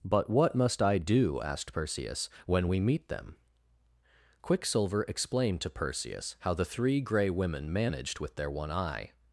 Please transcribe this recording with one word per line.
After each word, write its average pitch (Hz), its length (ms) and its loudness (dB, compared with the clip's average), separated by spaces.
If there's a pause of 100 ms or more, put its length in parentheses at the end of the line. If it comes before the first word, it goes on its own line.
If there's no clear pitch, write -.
"But 101 260 2
what 131 260 4
must 123 260 2
I 101 160 6
do," 90 440 2
asked - 320 -6
Perseus, 71 540 -6 (200)
"when 90 240 2
we 92 100 2
meet 120 300 0
them?" - 260 -8 (1040)
Quicksilver 104 680 0
explained 110 520 0
to - 80 -6
Perseus - 720 -8
how 90 120 0
the 87 120 2
Three 135 360 0
Gray 107 280 2
Women 82 440 0
managed 87 480 -2
with - 160 -6
their 73 120 -2
one 76 220 -4
eye. 78 400 -4 (220)